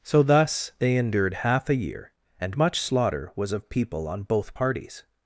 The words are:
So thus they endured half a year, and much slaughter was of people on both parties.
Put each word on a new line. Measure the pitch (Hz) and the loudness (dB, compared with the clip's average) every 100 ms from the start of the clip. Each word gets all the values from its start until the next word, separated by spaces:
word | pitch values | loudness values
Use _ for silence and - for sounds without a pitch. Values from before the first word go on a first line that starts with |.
So | - 151 | 4 4
thus | 143 147 156 - - _ | 6 4 4 -2 -8 _
they | 127 | 0
endured | 127 120 104 95 92 | 2 2 2 0 0
half | 120 131 - | 0 0 0
a | |
year, | 135 80 - - _ _ _ | -2 -2 -8 -14 _ _ _
and | 92 | -6
much | 139 165 - | 0 0 0
slaughter | - 127 117 76 - | -2 2 2 -2 -6
was | - 101 | -6 -4
of | 104 _ | -4 _
people | 120 113 78 78 | -4 -2 -4 -6
on | 95 | -8
both | 101 110 - | -2 -2 -2
parties. | - 131 131 - - _ _ | -4 -2 -2 -8 -18 _ _